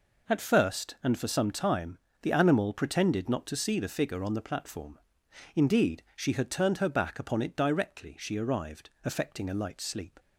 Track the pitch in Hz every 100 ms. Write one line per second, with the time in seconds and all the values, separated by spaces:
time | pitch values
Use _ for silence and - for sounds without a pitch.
0 | _ _ - 220 - 214 95 - - -
1 | 131 117 117 - 107 - 202 110 85 87
2 | _ _ 156 151 180 127 101 - 135 -
3 | 185 104 90 123 - 143 - 214 95 -
4 | 143 90 98 110 - 147 - 85 73 73
5 | _ _ _ - - - 143 233 107 80
6 | _ - - 135 123 - 190 185 190 139
7 | 87 - - 113 147 - 143 156 - -
8 | - - - 107 117 120 78 78 - _
9 | - - - - 95 98 98 - - 107
10 | 85 - _